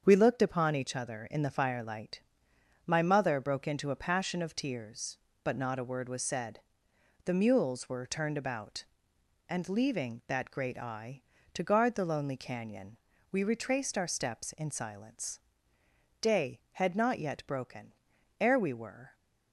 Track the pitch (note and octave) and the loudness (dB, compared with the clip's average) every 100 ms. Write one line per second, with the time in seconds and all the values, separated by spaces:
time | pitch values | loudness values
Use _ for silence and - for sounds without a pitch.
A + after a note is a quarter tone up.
0 | - G3 A3+ A#3+ G3+ F3 D#3+ D3 B2+ C3+ | 8 8 8 6 2 4 2 0 -4 -6
1 | A#2+ A2 A2+ D#3 C#3+ C#3 C3 B2 A2+ A2 | -8 -10 -6 -2 0 0 0 -2 -6 -8
2 | A2 - _ _ _ _ _ _ - E3+ | -10 -16 _ _ _ _ _ _ 2 4
3 | E3+ G3+ F3+ C#3+ B2+ C3+ - C#3+ C#3+ C3 | 6 6 6 2 0 -2 -2 -4 -2 -4
4 | - F3+ F#3 F3+ E3 - C#3+ B2 G#2+ A#2+ | 0 -2 0 -4 -4 -4 -6 -6 -8 -10
5 | - - _ _ D#3 C3 C3 C3 B2 B2+ | -12 -12 _ _ -4 -2 -2 -2 -4 -6
6 | B2 B2+ - C3+ A2+ G#2+ _ _ _ _ | -6 -6 -4 -4 -6 -12 _ _ _ _
7 | _ _ - F3+ A3 B3+ C#3+ B2+ - B2+ | _ _ -2 2 6 6 4 -2 -6 -8
8 | B2+ - D3+ D3 C3 A#2 G#2+ - - _ | -6 -4 -2 -2 -4 -6 -8 -14 -16 _
9 | _ _ _ _ - F3+ F3 G3+ C4+ G3+ | _ _ _ _ -6 -6 -2 0 0 0
10 | B2 A#2 - C3 - - B2+ - A#2+ A2 | -4 -8 -4 -4 -4 -4 -4 -4 -8 -8
11 | A2+ C3+ _ _ _ - F3 G#3 A#3+ A3 | -12 -16 _ _ _ -8 2 4 4 2
12 | F3 D3+ C#3+ C3 - A#2+ A2+ G2 F#2+ A2+ | 0 0 -2 -6 -6 -8 -8 -12 -14 -18
13 | _ _ _ F#3+ G3 A3+ - C4 C4 A3 | _ _ _ -2 0 -2 0 -2 0 -4
14 | E3+ - C3 A2+ - - D3+ - A2 G2+ | -4 -4 -4 -6 -12 -6 -6 -6 -8 -10
15 | A2 A2+ - - _ _ _ _ _ _ | -18 -12 -10 -10 _ _ _ _ _ _
16 | _ _ A3 G3+ C3 D3 _ - F#3 F#3 | _ _ 2 2 0 -6 _ 0 0 2
17 | A#3+ A#3+ D3+ B2 - C#3 A#2+ G#2+ A2+ _ | 0 0 -4 -6 -6 -6 -6 -12 -18 _
18 | _ _ _ _ A3 C4 F3 A#2 A2 G#2+ | _ _ _ _ 4 4 2 -2 -10 -14
19 | C3 _ _ _ _ | -20 _ _ _ _